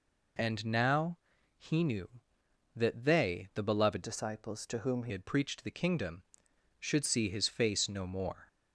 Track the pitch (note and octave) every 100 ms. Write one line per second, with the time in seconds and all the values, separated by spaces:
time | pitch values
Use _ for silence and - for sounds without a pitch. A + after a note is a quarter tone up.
0 | _ _ _ - A2+ A2 A2 A2+ B2 D3
1 | E3 E3+ _ _ _ _ - D#3+ E3+ G#2+
2 | F2 B2 _ _ _ _ _ A#2 A#2 A#2
3 | C3 E3 G#2 F2+ G2+ - G#2 G#2 G#2+ G2+
4 | A2+ - A2 G#2+ - G#2 - A#2 C3 B2
5 | A#2+ G2 - C#3+ C3+ - - - F3 E3
6 | F2+ F#2+ _ - _ _ _ _ - D3+
7 | C#3+ B2 G#2 G2+ - - A2+ G2 - G2
8 | F#2 F#2+ F#2 - - _ _